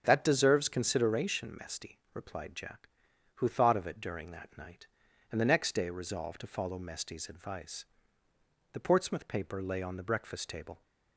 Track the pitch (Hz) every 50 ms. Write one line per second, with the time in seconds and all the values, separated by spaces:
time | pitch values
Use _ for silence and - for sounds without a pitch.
0 | - - 127 143 - 156 143 131 135 135 143 147 147 - - 127 117 - - 131
1 | 120 110 110 117 - 101 - - - - 80 - - - - - - - - _
2 | _ _ _ - - - - 78 76 - 87 - - - 110 - - _ _ _
3 | _ _ _ _ _ _ _ - 127 120 - - 123 120 113 101 82 85 82 110
4 | - 90 87 82 78 87 85 80 - - - - 76 90 87 _ - _ _ _
5 | _ _ _ _ _ _ - 110 113 120 156 160 - - - 110 90 87 87 90
6 | 87 - 101 87 78 82 85 - - - - - 95 90 92 92 92 85 80 80
7 | - - - 80 - - 82 82 - 101 98 90 - - - - - _ _ _
8 | _ _ _ _ _ _ _ _ _ _ _ _ _ _ - 123 - - 175 185
9 | - - - - - - - 104 92 - - 98 95 95 95 95 92 90 92 92
10 | 90 104 113 107 - - - - - - - 82 - - 87 _ _ _ _ _
11 | _ _ _